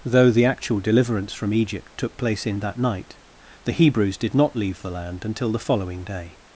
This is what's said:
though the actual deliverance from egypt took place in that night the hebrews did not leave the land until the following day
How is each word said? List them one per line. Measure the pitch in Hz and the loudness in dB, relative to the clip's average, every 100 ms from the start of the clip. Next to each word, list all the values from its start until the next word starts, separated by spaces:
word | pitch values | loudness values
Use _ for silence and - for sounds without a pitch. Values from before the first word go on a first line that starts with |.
though | 127 127 127 | 4 6 6
the | 113 | 6
actual | 123 - - 107 | 2 0 -2 -2
deliverance | 98 113 123 110 104 | 2 2 2 -2 -4
from | - 104 | -6 -2
egypt | 110 107 95 - | 0 0 -4 -10
took | - 117 - | -8 -8 -4
place | 117 107 113 | -4 -2 -4
in | 101 | -4
that | 104 117 | -6 -2
night | 123 95 - - - - - - | -2 -2 -10 -20 -20 -20 -20 -8
the | - | -6
hebrews | 110 165 113 101 92 | 4 4 6 0 0
did | 110 | -2
not | 131 147 | 2 2
leave | 117 98 90 | 0 -4 -6
the | 95 | -10
land | 90 87 90 | -8 -8 -8
until | 110 107 120 | -8 -4 -4
the | 113 | -4
following | - 117 92 90 | 0 -2 -2 -8
day | 90 95 85 - - | -10 -10 -12 -18 -20